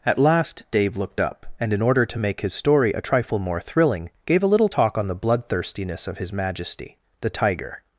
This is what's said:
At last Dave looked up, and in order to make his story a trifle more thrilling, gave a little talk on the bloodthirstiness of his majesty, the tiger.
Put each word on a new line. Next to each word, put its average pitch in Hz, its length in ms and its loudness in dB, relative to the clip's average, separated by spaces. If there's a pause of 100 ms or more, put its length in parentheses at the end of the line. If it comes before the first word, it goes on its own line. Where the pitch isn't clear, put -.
At 117 120 2
last 156 540 2
Dave 101 260 2
looked 98 240 -4
up, - 260 -2 (140)
and 110 140 0
in 101 80 0
order 120 240 4
to 113 140 -8
make 104 220 -2
his 98 120 -2
story 143 400 2
a - 80 -4
trifle 120 380 0
more 90 200 -2
thrilling, 104 520 0 (140)
gave 180 180 2
a 196 40 2
little 208 220 4
talk 113 320 0
on 101 80 -2
the 92 80 -2
bloodthirstiness 95 920 -2
of 87 100 -8
his 90 160 -8
majesty, 95 640 -6 (240)
the 113 80 -2
tiger. - 520 -2 (180)